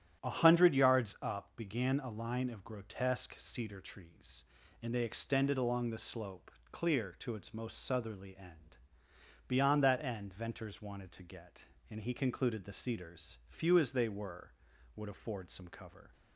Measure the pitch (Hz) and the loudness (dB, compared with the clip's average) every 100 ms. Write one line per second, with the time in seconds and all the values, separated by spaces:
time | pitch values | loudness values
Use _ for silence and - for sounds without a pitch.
0 | _ - 127 - 165 165 180 135 131 131 | _ -8 -6 6 8 10 8 8 6 6
1 | 110 - 123 101 - - 101 113 127 139 | 2 -4 -4 -4 -6 -10 -4 0 2 0
2 | 131 107 113 123 127 110 117 104 101 - | -2 -4 -2 -2 -2 -4 -10 -12 -10 -2
3 | 127 123 - - - - 110 98 - - | 0 0 -4 -10 -8 -6 -6 -8 -12 -14
4 | 82 85 - - - - - - 117 120 | -16 -18 -14 -14 -16 -20 -20 -10 -2 0
5 | 117 - - 135 139 135 120 120 120 113 | 0 -2 2 4 4 2 2 2 0 -4
6 | - 117 104 92 - - - - 170 139 | -6 -6 -6 -8 -16 -20 -18 -2 2 2
7 | 98 - - 107 - 110 113 - - 127 | 0 -6 -6 -6 -6 -8 -6 -8 -2 -2
8 | 113 101 98 95 92 80 - - - _ | -2 -8 -10 -12 -14 -16 -20 -20 -20 _
9 | _ - - - - 127 139 147 135 127 | _ -20 -20 -20 0 4 4 6 4 4
10 | 139 113 101 92 113 113 107 98 104 98 | -2 -4 -8 -6 -6 -4 -8 -6 -8 -8
11 | 95 - 87 90 87 - - - - 107 | -10 -14 -12 -14 -14 -20 -20 -20 -12 -6
12 | 104 120 131 - 123 107 98 - 127 110 | -6 0 0 2 0 0 -6 -6 -4 -4
13 | 85 87 - - - - 165 175 139 131 | -6 -12 -14 -14 -18 -4 4 4 4 2
14 | 113 101 98 87 - _ - - - - | 0 0 -6 -8 -14 _ -20 -20 -16 -8
15 | 104 98 - 101 90 - 90 - 90 - | -8 -6 -6 -6 -6 -12 -12 -14 -14 -16
16 | - - _ | -20 -20 _